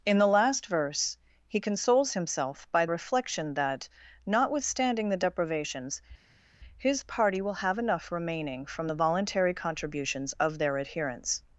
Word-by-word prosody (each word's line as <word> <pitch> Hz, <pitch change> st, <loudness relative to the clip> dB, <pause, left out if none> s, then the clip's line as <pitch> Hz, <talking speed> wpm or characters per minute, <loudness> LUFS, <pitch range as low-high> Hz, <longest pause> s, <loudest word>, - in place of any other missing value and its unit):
In 205 Hz, 0 st, +5 dB
the 205 Hz, -, +7 dB
last 220 Hz, +7 st, +5 dB
verse 150 Hz, -4 st, 0 dB, 0.3 s
he 210 Hz, -, 0 dB
consoles 245 Hz, +6 st, +3 dB
himself 155 Hz, -6 st, -3 dB
by 170 Hz, 0 st, +4 dB
reflection 170 Hz, -, -2 dB
that, 135 Hz, -2 st, -1 dB, 0.4 s
notwithstanding 250 Hz, -1 st, +2 dB
the 190 Hz, -, +1 dB
deprivations, 160 Hz, -7 st, -2 dB, 0.8 s
his 270 Hz, 0 st, +1 dB
party 200 Hz, -4 st, +1 dB
will 200 Hz, -1 st, -3 dB
have 185 Hz, +5 st, +1 dB
enough 210 Hz, -8 st, -1 dB
remaining 160 Hz, -6 st, -4 dB
from 160 Hz, +1 st, -5 dB
the 155 Hz, -, -2 dB
voluntary 180 Hz, +3 st, +2 dB
contributions 150 Hz, -5 st, -4 dB
of 155 Hz, 0 st, 0 dB
their 145 Hz, -2 st, +1 dB
adherents. 140 Hz, -2 st, -2 dB
170 Hz, 135 wpm, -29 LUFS, 150-205 Hz, 0.8 s, the